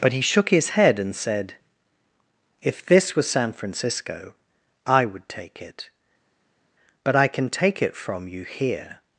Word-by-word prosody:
But 130 Hz, -1 st, +3 dB
he 130 Hz, -, -2 dB
shook 200 Hz, +10 st, +3 dB
his 165 Hz, -5 st, +3 dB
head 205 Hz, -, +5 dB
and 100 Hz, 0 st, -5 dB
said, 105 Hz, -4 st, -4 dB, 1.1 s
"If -, -, -4 dB
this 185 Hz, 0 st, +5 dB
was 150 Hz, -, 0 dB
San 120 Hz, -4 st, 0 dB
Francisco, 105 Hz, +5 st, -6 dB, 0.5 s
I 130 Hz, -1 st, +5 dB
would 95 Hz, -4 st, -13 dB
take -, -, -14 dB
it, -, -, -15 dB, 1.1 s
but 135 Hz, 0 st, +1 dB
I 135 Hz, 0 st, +6 dB
can 130 Hz, -1 st, -4 dB
take 190 Hz, +8 st, 0 dB
it -, -, -1 dB
from 90 Hz, 0 st, -9 dB
you 90 Hz, 0 st, -12 dB
here." 130 Hz, +6 st, -6 dB
130 Hz, 155 wpm, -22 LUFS, 105-155 Hz, 1.1 s, I